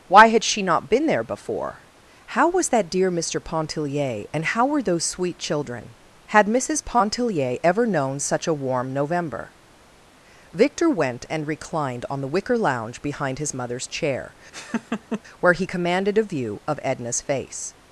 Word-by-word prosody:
Why 210 Hz, +5 st, +12 dB
had 225 Hz, -2 st, +3 dB
she 215 Hz, -, +2 dB
not 165 Hz, -5 st, +1 dB
been 235 Hz, +9 st, +3 dB
there 295 Hz, -, +2 dB
before? -, -, -7 dB, 0.4 s
How -, -, +4 dB
was 355 Hz, -2 st, +2 dB
that 220 Hz, -9 st, +2 dB
dear 185 Hz, +1 st, +2 dB
Mister 165 Hz, -2 st, -2 dB
Pontellier 145 Hz, -8 st, -4 dB
and 150 Hz, +2 st, -3 dB
how 230 Hz, +6 st, +3 dB
were 295 Hz, +2 st, +1 dB
those 180 Hz, -8 st, 0 dB
sweet 180 Hz, -2 st, -2 dB
children? 120 Hz, -7 st, -5 dB, 0.3 s
Had 210 Hz, -1 st, +7 dB
Missus 255 Hz, +7 st, +1 dB
Pontellier 210 Hz, -, 0 dB
ever 180 Hz, +9 st, +4 dB
known 140 Hz, -, -1 dB
such 155 Hz, +3 st, -1 dB
a 165 Hz, -, +3 dB
warm 130 Hz, -3 st, -3 dB
November? 155 Hz, +3 st, -3 dB, 1.0 s
Victor 280 Hz, -, +3 dB
went 130 Hz, -, -1 dB
and 155 Hz, -2 st, -4 dB
reclined 145 Hz, -5 st, -5 dB
on 140 Hz, 0 st, -5 dB
the 135 Hz, -, -5 dB
wicker 200 Hz, -, 0 dB
lounge 125 Hz, -, -2 dB
behind 145 Hz, -2 st, -5 dB
his 150 Hz, -1 st, -3 dB
mother's 125 Hz, -1 st, -6 dB
chair, -, -, -4 dB, 1.0 s
where 180 Hz, 0 st, +7 dB
he 190 Hz, +2 st, -3 dB
commanded 185 Hz, +3 st, 0 dB
a 220 Hz, -, +6 dB
view 130 Hz, -, -6 dB
of 150 Hz, -2 st, -2 dB
Edna's 120 Hz, -2 st, -2 dB
face. -, -, -5 dB
165 Hz, 160 wpm, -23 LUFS, 135-210 Hz, 1.0 s, Why